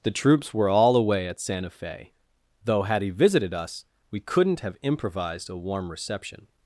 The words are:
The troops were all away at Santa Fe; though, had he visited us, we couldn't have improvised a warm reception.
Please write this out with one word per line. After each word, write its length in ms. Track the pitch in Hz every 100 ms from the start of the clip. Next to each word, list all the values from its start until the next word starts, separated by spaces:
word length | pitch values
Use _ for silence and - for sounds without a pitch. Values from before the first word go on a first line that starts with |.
The 80 | -
troops 420 | - 135 151 -
were 160 | 110 101
all 260 | 101 120
away 320 | 127 107 101 90
at 120 | 87
Santa 300 | - 92 90
Fe; 440 | - 85 - - _ _ _ _ _
though, 200 | 110 107
had 180 | 98 107
he 80 | 98
visited 440 | 92 196 185 95
us, 320 | 85 82 - _ _ _
we 100 | 104
couldn't 420 | - 180 185 180
have 160 | 98 -
improvised 680 | 135 147 107 92 87 82 -
a 60 |
warm 340 | 90 90 98 90
reception. 580 | 80 - 104 - 101 _ _